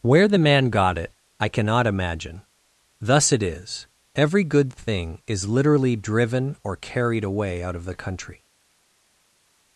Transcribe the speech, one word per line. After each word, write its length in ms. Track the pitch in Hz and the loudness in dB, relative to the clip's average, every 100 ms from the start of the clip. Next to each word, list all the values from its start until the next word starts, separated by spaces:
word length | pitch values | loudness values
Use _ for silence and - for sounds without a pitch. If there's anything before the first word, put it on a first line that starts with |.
Where 240 | 117 151 208 | 4 4 6
the 120 | 202 | 4
man 320 | 151 139 131 | 4 4 4
got 280 | 107 92 85 | 2 2 0
it 160 | - _ _ _ | -8 _ _ _
I 80 | 107 | -2
cannot 360 | - 104 117 | 0 0 2
imagine. 580 | 117 95 90 82 - 87 _ _ _ _ _ _ | 2 0 -2 -4 -10 -16 _ _ _ _ _ _
Thus 320 | 110 143 - | 2 2 4
it 100 | 120 | 0
is: 460 | 95 76 - - - _ _ | -2 -6 -12 -16 -16 _ _
every 300 | - 151 196 | 0 2 2
good 280 | 170 143 135 | 2 2 2
thing 500 | - - 98 85 82 - | -4 -4 -4 -4 -10 -6
is 220 | 101 98 | -4 0
literally 480 | 123 147 147 131 117 | 2 4 4 2 -2
driven 580 | 101 110 117 127 135 147 | 0 0 0 0 -4 -6
or 140 | 101 92 | -10 -10
carried 480 | - 127 120 113 | -6 -2 -2 -2
away 380 | 101 98 101 87 | -2 -2 -4 -4
out 120 | 90 | -6
of 100 | 87 | -8
the 100 | 90 | -10
country. 480 | 87 - 90 - - _ _ _ _ _ _ _ _ _ _ _ _ _ | -10 -8 -10 -12 -20 _ _ _ _ _ _ _ _ _ _ _ _ _